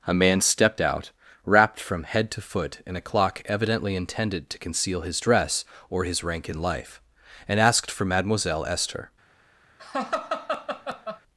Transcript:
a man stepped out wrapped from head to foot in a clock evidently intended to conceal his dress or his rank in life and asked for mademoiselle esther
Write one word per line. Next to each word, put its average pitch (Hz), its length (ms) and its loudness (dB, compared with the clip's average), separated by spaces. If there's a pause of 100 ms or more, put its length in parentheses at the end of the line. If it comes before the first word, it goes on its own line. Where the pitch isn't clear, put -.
a 87 80 2
man 92 260 6
stepped - 400 2
out 71 320 -2 (340)
wrapped 107 360 6
from 87 220 -4
head 110 280 -2
to - 100 -10
foot - 460 -6
in 92 80 -6
a 87 60 -6
clock 95 440 0
evidently 104 500 0
intended 92 540 -4
to - 100 -12
conceal 92 420 -4
his 85 180 -6
dress 107 480 2 (240)
or 92 160 -2
his 87 180 -4
rank 82 260 -6
in 80 120 -8
life 85 400 -4 (480)
and 104 100 2
asked 113 320 4
for - 140 -4
mademoiselle 92 640 0
esther - 440 -6 (2250)